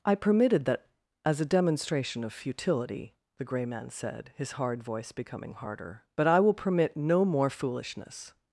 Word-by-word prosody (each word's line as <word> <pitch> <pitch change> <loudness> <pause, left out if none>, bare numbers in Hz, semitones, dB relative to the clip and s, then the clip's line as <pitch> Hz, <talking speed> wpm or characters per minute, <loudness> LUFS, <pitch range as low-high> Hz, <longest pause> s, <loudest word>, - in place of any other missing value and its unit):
"I 200 -1 +4
permitted 210 - +4
that, - - -1 0.4
as 155 0 +2
a 160 - +1
demonstration 150 -7 +1
of 110 -1 -7
futility," 130 -1 -3 0.2
the 135 - -7
gray 125 0 -3
man 120 -2 -8
said, - - -9
his 140 -2 -7
hard 125 -3 -3
voice 115 -1 -7
becoming - - -10
harder, 105 -1 -11
"but 155 - +2
I 165 +2 +7
will 210 +2 +7
permit 180 -7 +1
no 165 +5 +3
more 140 -7 +2
foolishness. 125 -2 -7
145 Hz, 170 wpm, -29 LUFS, 120-175 Hz, 0.4 s, I